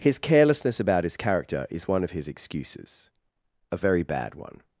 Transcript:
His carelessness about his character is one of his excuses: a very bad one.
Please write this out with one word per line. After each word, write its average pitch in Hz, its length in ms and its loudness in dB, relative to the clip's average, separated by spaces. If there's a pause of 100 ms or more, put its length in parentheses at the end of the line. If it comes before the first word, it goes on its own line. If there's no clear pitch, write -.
His 139 160 4
carelessness 147 600 4
about 92 240 2
his 85 120 -2
character 85 540 -2
is - 180 -8
one 95 160 0
of 87 60 -4
his 76 180 -6
excuses: - 840 -10 (600)
a 87 60 -2
very 92 240 2
bad 67 320 -4
one. - 280 -16 (180)